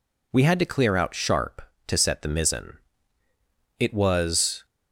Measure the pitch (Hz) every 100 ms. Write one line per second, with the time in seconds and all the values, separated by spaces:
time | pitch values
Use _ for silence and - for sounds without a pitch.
0 | _ _ _ 127 147 180 170 - 117 92
1 | 82 - - 82 57 - - _ - 87
2 | - 71 76 78 78 62 50 - _ _
3 | _ _ _ _ _ _ _ _ 120 104
4 | 101 90 85 82 - - _ _ _